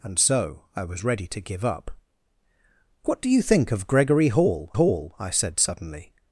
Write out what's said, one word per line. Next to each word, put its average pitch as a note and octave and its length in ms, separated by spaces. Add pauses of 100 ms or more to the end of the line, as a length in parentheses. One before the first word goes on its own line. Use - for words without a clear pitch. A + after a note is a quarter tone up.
And G2 140
so F2+ 480 (100)
I G2 80
was F2 200
ready G#2+ 240
to - 140
give F#2 220
up. A2 280 (1120)
"What - 180
do B3+ 80
you B3+ 140
think E3+ 280
of G2+ 160
Gregory C#3+ 420
Hall G#2+ 440
Hall?" F2+ 460
I F#2+ 120
said F2 300
suddenly. - 540 (200)